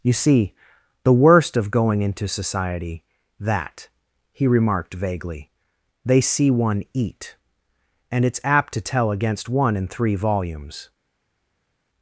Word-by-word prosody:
"You 125 0 +3
see, 120 -5 +2 0.5
the 130 - +6
worst 155 +2 +7
of 105 -3 -2
going 110 -3 +1
into 100 0 -4
society 90 -4 -5 0.4
that," 100 -8 -5 0.5
he 135 - 0
remarked 105 -8 +1
vaguely, 90 -5 -8 0.6
"they 130 +2 +5
see 140 +2 +2
one 110 -5 0
eat; 125 -7 -6 0.7
and 125 +1 +1
it's 125 - -2
apt 145 +1 +2
to 110 - -4
tell 115 0 -1
against 105 +1 -4
one 130 -4 +1
in 95 -1 -4
three 105 +1 -2
volumes. 85 -8 -5
105 Hz, 130 wpm, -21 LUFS, 95-125 Hz, 0.7 s, worst